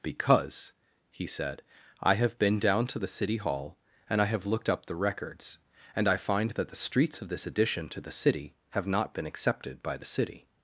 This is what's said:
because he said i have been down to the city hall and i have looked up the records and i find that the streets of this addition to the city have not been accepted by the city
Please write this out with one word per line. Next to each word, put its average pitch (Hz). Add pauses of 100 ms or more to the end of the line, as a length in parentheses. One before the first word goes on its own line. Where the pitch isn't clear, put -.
because 78 (380)
he 87
said 69 (400)
i 113
have 113
been 104
down 104
to -
the 98
city 107
hall 73 (320)
and 107
i 104
have 104
looked 110
up -
the 85
records - (360)
and 107
i 95
find 104
that 95
the -
streets -
of 95
this -
addition 87
to -
the -
city 73 (160)
have 95
not 98
been 78
accepted -
by 71
the -
city - (160)